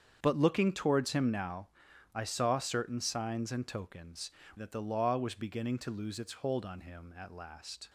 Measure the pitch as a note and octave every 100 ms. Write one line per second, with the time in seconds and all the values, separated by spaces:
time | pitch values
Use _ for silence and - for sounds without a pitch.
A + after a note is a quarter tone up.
0 | _ _ D3+ C#3+ D#3+ F#3 G3 F#3 D3+ C#3
1 | C3 C#3+ B2+ G#2+ F#2 F2+ G2+ _ - -
2 | - A2+ G#2+ - A#2+ B2+ - A#2+ A#2+ A#2+
3 | - A#2+ A2+ A2+ A2+ B2 B2 G#2+ F#2 F2+
4 | E2+ E2 - - - G#2+ G#2+ A2 G#2+ A2
5 | A#2 B2+ B2 G#2+ A2 A2+ A#2 B2 - G#2
6 | G#2+ G#2+ A#2 - C3+ C3 G2+ F2+ F2 F2
7 | E2+ E2+ F#2 F2 E2+ D#2 - - -